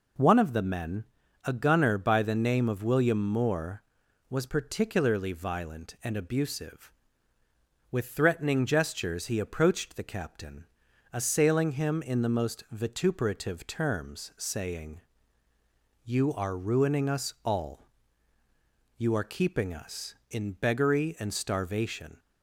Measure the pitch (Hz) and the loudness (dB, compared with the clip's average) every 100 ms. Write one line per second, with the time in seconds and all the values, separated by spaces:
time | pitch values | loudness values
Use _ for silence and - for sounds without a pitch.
0 | _ - 139 233 190 113 95 90 82 98 | _ 4 6 6 6 2 0 -2 -4 -6
1 | - _ _ _ - 123 147 165 135 101 | -8 _ _ _ -6 0 2 4 4 4
2 | 95 110 107 110 117 123 120 98 110 127 | 4 2 4 0 2 2 2 0 2 2
3 | 123 107 101 107 120 90 82 101 _ _ | 4 2 2 0 0 0 -4 -10 _ _
4 | _ _ _ 131 131 151 - - 220 202 | _ _ _ -8 -2 -4 -4 -4 0 2
5 | 135 104 95 85 95 87 82 80 82 - | 2 2 -2 -4 -4 -4 -6 -10 -14 -8
6 | 120 107 87 127 143 - 78 - - _ | -6 -4 -4 -4 -2 -6 -10 -16 -20 _
7 | _ _ _ _ _ _ _ _ _ 127 | _ _ _ _ _ _ _ _ _ -4
8 | - - 160 160 147 135 127 151 160 - | -4 2 2 4 0 2 4 2 2 -4
9 | 92 85 - 110 98 - 165 180 - - | -4 -4 -2 -2 -2 4 4 4 -6 -12
10 | - 95 80 - 76 71 80 _ _ _ | -10 -8 -8 -12 -14 -14 -18 _ _ _
11 | _ 120 - - 156 160 160 135 156 160 | _ -4 -2 4 4 4 0 0 -2 -2
12 | 127 123 117 117 117 - - 110 117 - | 0 0 2 2 0 -4 -14 -6 -6 0
13 | 185 180 113 95 - 87 - - 156 92 | 0 2 -2 -2 -6 -8 -12 -4 -2 -2
14 | 71 73 - _ - 110 92 85 78 82 | -6 -12 -16 _ -8 -4 -4 -6 -10 -16
15 | _ _ _ _ _ _ _ _ _ _ | _ _ _ _ _ _ _ _ _ _
16 | 117 123 139 120 98 92 95 123 139 147 | -2 2 2 0 -4 -2 0 2 4 2
17 | 139 139 - - 117 101 76 67 _ _ | 0 -2 -4 -6 -2 -2 -2 -12 _ _
18 | _ _ _ _ _ _ _ _ _ _ | _ _ _ _ _ _ _ _ _ _
19 | 117 110 104 - 180 156 92 80 - - | 0 0 -2 -2 0 0 -4 -6 -12 -12
20 | - - _ 117 104 92 120 117 143 143 | -14 -16 _ -6 -6 -2 0 2 2 2
21 | 156 160 107 - - 95 90 104 113 - | 0 -4 -6 -4 -2 -2 -2 -2 -2 -6
22 | 80 80 _ _ | -12 -18 _ _